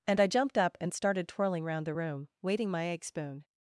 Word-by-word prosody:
And 200 0 +4
I 200 - +9
jumped 255 +5 +2
up 180 -4 +4
and 175 +1 -3
started 195 -4 +1
twirling 190 -6 0
round 160 -1 -3
the 160 - -3
room, 150 -3 -4
waiting 205 +3 0
my 165 -2 -1
egg 170 -1 -4
spoon. 145 -3 -7
175 Hz, 230 wpm, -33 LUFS, 160-200 Hz, -, I